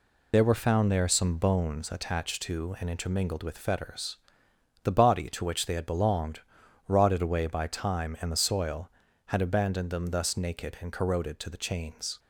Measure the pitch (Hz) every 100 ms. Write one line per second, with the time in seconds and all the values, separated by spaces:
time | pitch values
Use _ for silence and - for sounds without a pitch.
0 | _ _ _ 107 113 110 120 110 104 95
1 | 90 - 90 82 98 92 82 76 78 90
2 | - 85 - - - 82 82 95 87 85
3 | 92 95 90 80 82 - - 92 - -
4 | - - _ _ _ _ _ _ - 95
5 | 120 92 76 - 87 85 - 85 82 85
6 | 107 92 78 78 _ _ - _ - 98
7 | 101 90 87 85 82 82 80 - 101 90
8 | 80 80 87 80 - 101 82 76 90 _
9 | _ _ - 101 90 104 98 92 87 87
10 | 87 87 85 - 87 82 76 - 87 -
11 | 92 90 78 76 - 82 - 90 78 -
12 | - -